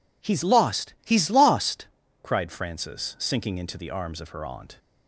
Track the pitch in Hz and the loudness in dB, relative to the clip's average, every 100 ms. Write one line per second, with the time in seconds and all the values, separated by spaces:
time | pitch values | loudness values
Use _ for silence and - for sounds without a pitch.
0 | _ _ - 180 175 240 147 - - _ | _ _ -4 -2 4 4 4 -2 -8 _
1 | - 220 151 240 285 120 - - - _ | 0 2 4 6 6 6 0 -6 -16 _
2 | _ _ - 107 87 - 87 82 - - | _ _ -2 -2 -2 -6 -8 -6 -10 -10
3 | - - - 123 107 90 87 82 82 92 | -12 -8 -4 -2 -2 -4 -6 -8 -6 -6
4 | 87 80 78 78 76 58 - - _ _ | -6 -8 -12 -10 -10 -10 -16 -20 _ _